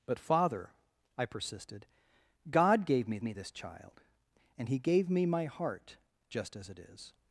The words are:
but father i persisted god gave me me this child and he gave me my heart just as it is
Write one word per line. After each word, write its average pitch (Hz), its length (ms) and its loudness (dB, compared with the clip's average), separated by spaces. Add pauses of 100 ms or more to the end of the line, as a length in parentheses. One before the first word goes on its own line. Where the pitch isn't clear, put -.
but 123 100 -2
father 160 540 0 (460)
i 123 100 0
persisted - 580 -12 (640)
god 185 360 6
gave 127 220 2
me 107 140 -4
me 113 120 -4
this 98 180 -10
child - 500 -16 (560)
and 117 120 -6
he 131 100 0
gave 175 320 2
me 180 160 4
my 170 200 0
heart 139 500 -8 (320)
just - 260 -6
as 98 140 -12
it 92 100 -14
is 92 360 -20 (180)